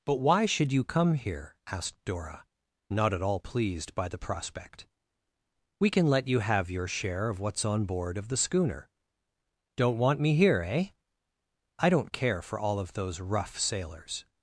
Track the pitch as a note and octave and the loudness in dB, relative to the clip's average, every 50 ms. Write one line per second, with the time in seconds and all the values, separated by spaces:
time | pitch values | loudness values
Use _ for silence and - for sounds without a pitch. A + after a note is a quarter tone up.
0 | _ - C#3+ C3 C3 D3 E3+ G3+ A3+ G3+ - - D#3 C3+ C3 C3+ B2 - - E3 | _ 0 0 2 4 4 4 4 4 2 2 2 2 2 2 0 0 2 2 2
1 | E3+ F3 D#3+ C#3 - G#2 E2+ D2 C#2+ - _ _ _ - G2 F2+ - - - _ | 4 4 2 0 -2 -4 -6 -6 -10 -14 _ _ _ -10 -8 -8 -8 -8 -10 _
2 | _ - F2+ E2 D#2+ D2+ - - - _ _ _ _ _ _ _ _ _ G2 G#2+ | _ -6 -6 -6 -6 -10 -12 -16 -18 _ _ _ _ _ _ _ _ _ 0 2
3 | G#2+ A2 G#2 F2 F#2 G2 G2+ F2 - - - A#2+ A#2 G2+ F2+ D#2+ - - - - | 2 2 2 0 0 -2 -2 -2 -6 -4 -2 -2 0 0 -2 -4 -8 -6 -4 -4
4 | F#2 F2+ - - - - G2 E2 - - - - - - - - - _ _ _ | -4 -4 -6 -8 -6 -6 -6 -6 -6 -10 -12 -12 -16 -14 -20 -20 -20 _ _ _
5 | _ _ _ _ _ _ _ _ _ _ _ _ _ _ _ _ G3 G#3 - G3 | _ _ _ _ _ _ _ _ _ _ _ _ _ _ _ _ 2 4 4 4
6 | E3+ D3 C3+ C3+ C3 C3 B2+ B2 G2 G#2 A2 G2 F#2 E2+ F2 F#2 F2+ F2+ - - | 4 6 4 2 2 2 0 0 2 2 2 2 2 0 -4 -4 -4 -4 -4 -4
7 | - G2 F2 F#2 G#2+ A#2 G2+ F#2 G2 G#2 - - - G#2+ G#2 A2 G#2+ F#2 F#2+ F2+ | -4 -4 -2 -2 -2 -4 -4 -4 -4 -4 -4 -2 -2 0 0 0 0 0 -2 -4
8 | F2 F2+ F2+ G#2 G#2 A2+ C3 B2 - - - F#3 F3+ B2 E2 - - _ _ _ | -4 -4 -4 -6 -6 -4 -2 -2 -2 0 2 2 2 0 -2 -6 -12 _ _ _
9 | _ _ _ _ _ _ _ _ _ _ _ _ _ _ _ - B2 B2 A#2+ A2+ | _ _ _ _ _ _ _ _ _ _ _ _ _ _ _ 0 0 0 2 2
10 | A#2+ C3 D3 C#3+ D3 D#3 D3+ D3+ G3 G3 C3+ F#2 E2+ F2 A2 D#3+ F#3+ - _ _ | 2 2 2 2 2 2 4 6 6 6 4 2 0 0 -2 -2 -2 -4 _ _
11 | _ _ _ _ _ _ _ _ _ _ _ _ _ _ _ - - F3+ F3+ D3 | _ _ _ _ _ _ _ _ _ _ _ _ _ _ _ 2 4 4 4 4
12 | G#2+ - - - C3 B2 G2+ E2+ - - G#2+ G#2 G#2 G#2 G#2 G2+ F#2+ F2+ - G#2+ | 2 -2 -4 0 0 0 0 0 -4 -8 -6 -2 -2 0 0 0 -2 -4 -4 -4
13 | F#2+ F#2 F2 F#2+ F#2 F#2 G#2+ G#2 F#2 - - - - - A#2 G2 F2 D#2+ D#2 D#2 | -4 -4 -4 -6 -4 0 0 0 0 -2 -4 -4 -4 -2 -2 -4 -6 -8 -12 -14
14 | - - - - - _ _ _ | -12 -12 -12 -12 -12 _ _ _